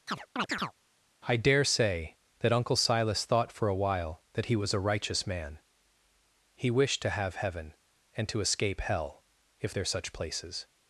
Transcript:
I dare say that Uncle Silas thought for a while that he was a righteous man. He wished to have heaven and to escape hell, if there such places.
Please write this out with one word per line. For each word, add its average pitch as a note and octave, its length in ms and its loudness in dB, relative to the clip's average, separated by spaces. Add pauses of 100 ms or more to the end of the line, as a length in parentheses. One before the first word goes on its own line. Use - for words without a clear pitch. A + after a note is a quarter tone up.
(1200)
I B2 120 2
dare C#3 260 4
say F#2+ 540 0 (220)
that A2+ 120 4
Uncle A#2+ 240 2
Silas A2+ 480 2
thought A#2 260 2
for - 200 0
a G2 60 2
while F#2 480 -2 (100)
that - 140 -2
he A#2 100 2
was G2+ 160 0
a G#2 60 2
righteous G2+ 460 0
man. D#2+ 340 -6 (960)
He - 160 -2
wished B2+ 340 2
to A2 60 0
have F#2+ 260 -2
heaven E2 400 -6 (420)
and A2 100 -2
to A2 140 -2
escape G2 400 -2
hell, D#2+ 420 -4 (380)
if G#2 120 -4
there G2 140 -4
such - 280 -4
places. - 540 -8 (220)